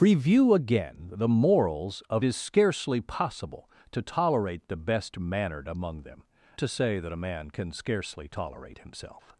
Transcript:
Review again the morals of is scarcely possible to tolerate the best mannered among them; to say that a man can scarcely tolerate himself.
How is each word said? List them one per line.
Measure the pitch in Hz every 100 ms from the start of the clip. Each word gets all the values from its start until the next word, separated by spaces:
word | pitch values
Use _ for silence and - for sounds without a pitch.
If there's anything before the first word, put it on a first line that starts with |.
Review | 196 180 131 240 262
again | 196 117 117 76 - 85
the | 104 117
morals | 113 143 196 95 76 95 - _
of | 113
is | 131 120
scarcely | - 202 208 - - 123
possible | - - 165 - 82 - _ _ _
to | -
tolerate | - - 170 135 98 87 -
the | 85
best | 82 113 - -
mannered | 87 98 95 76 71
among | 87 87 78
them; | 67 - _ _ _ -
to | 135
say | - 123 98
that | 82
a | 82
man | 92 82 78
can | - 90
scarcely | 82 - 107 - - 73
tolerate | - 80 - - -
himself. | - - - - _